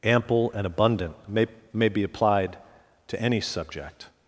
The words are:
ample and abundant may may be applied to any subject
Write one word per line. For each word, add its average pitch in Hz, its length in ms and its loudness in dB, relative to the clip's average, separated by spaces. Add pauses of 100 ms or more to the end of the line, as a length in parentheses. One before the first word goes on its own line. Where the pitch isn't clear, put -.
ample 117 500 2
and 101 120 -4
abundant 92 480 2 (140)
may 110 180 2 (260)
may 110 160 2
be 101 160 0
applied 98 520 0 (520)
to - 120 -6
any 113 200 0
subject - 680 -10 (200)